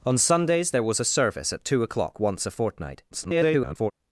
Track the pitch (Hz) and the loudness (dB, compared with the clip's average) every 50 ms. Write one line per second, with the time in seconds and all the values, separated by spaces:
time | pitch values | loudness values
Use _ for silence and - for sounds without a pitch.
0 | - 127 127 123 - - 170 170 170 160 170 170 175 - - 127 113 110 107 - | 0 0 2 2 4 4 4 2 4 2 2 2 0 0 0 0 0 0 0 0
1 | 120 - - 151 131 107 - 71 71 - 92 - _ - 139 123 117 - - 120 | -2 0 2 2 2 2 0 -2 -6 -6 -6 -6 _ 0 0 0 0 0 0 -2
2 | 90 76 - - 107 104 95 - - 104 - - 117 104 - - 80 71 67 - | -2 -2 -2 0 0 0 0 -2 -6 -6 -4 -2 -4 -4 -4 -6 -12 -12 -12 -14
3 | _ _ - - - - 175 165 165 156 156 139 123 69 78 - 110 104 _ _ | _ _ -12 -10 -6 -2 0 2 2 2 2 2 0 -2 -4 -4 -4 -4 _ _
4 | _ _ | _ _